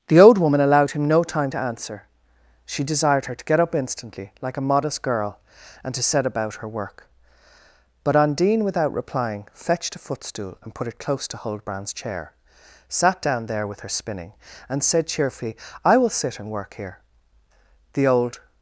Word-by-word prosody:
The 160 - +8
old 215 +4 +13
woman 150 -5 +4
allowed 145 0 +5
him 145 -1 -2
no 160 +2 +5
time 150 -5 -2
to - - -6
answer. 115 -5 -6 0.6
She 145 - -4
desired 145 -2 +2
her 125 -2 -7
to - - -15
get 155 +1 +3
up 170 0 +2
instantly, 115 -7 -5
like 130 +1 -7
a - - -3
modest 140 +2 0
girl, 110 -6 -3 0.4
and 130 - -7
to 125 - -2
set 140 0 +3
about 110 -4 -3
her 110 - -11
work. 105 -3 -10 0.9
But 145 - +1
Undine, 175 +9 +3
without 170 -7 0
replying, 110 -6 -5
fetched 170 0 -3
a - - -14
footstool 105 -8 -9
and 110 - -15
put 125 - -7
it 115 0 -11
close 140 -2 -3
to - - -9
Huldbrand's 105 -2 -7
chair, - - -9 0.5
sat 180 +1 +2
down 125 -6 -2
there 105 -2 -4
with 100 -1 -12
her - - -12
spinning, 95 -7 -5 0.3
and 135 +2 -3
said 165 -2 +4
cheerfully 125 -7 -3 0.3
"I 220 +8 +7
will 245 -3 +3
sit 125 - -2
and 105 +1 -11
work 100 -2 -9
here." - - -12 0.9
The 140 -1 +1
old 120 -2 +2
135 Hz, 185 wpm, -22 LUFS, 110-150 Hz, 0.9 s, old